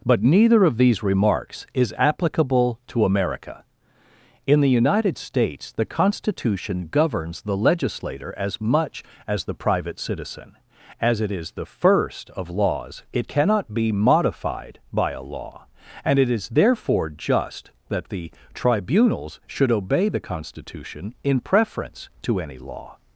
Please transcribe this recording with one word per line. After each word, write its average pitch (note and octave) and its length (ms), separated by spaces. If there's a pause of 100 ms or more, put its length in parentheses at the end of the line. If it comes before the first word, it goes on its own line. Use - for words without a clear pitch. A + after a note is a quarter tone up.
But A2+ 180
neither G#3+ 400
of C#3 140
these A#2+ 260
remarks G2 680
is B2+ 240
applicable B2+ 880
to A2+ 180
America. F2+ 580 (840)
In D3 140
the C#3 80
United C3+ 480
States - 540
the A2 140
constitution G#2 1000
governs G2+ 560
the G2+ 120
legislator G2 800
as G2 240
much C3+ 440 (240)
as G#2+ 160
the F#2+ 100
private F2 460
citizen; - 580 (420)
as A2+ 220
it G2+ 100
is E2+ 200
the F2 160
first - 640
of F2+ 180
laws D#2+ 540 (100)
it A#2+ 140
cannot F3 480
be A2+ 160
modified G2+ 880 (120)
by E2 200
a C2+ 100
law, C2+ 460 (360)
and C#3+ 140
it C3 140
is A2+ 180
therefore B2 640
just - 580 (200)
that F#2+ 200
the F2 220 (240)
tribunals A2+ 880
should C3 260
obey A#2+ 380
the C3 120
constitution D#2+ 920 (100)
in C#3 160
preference - 680 (140)
to G#2 160
any C#2+ 180
law. B1+ 400 (180)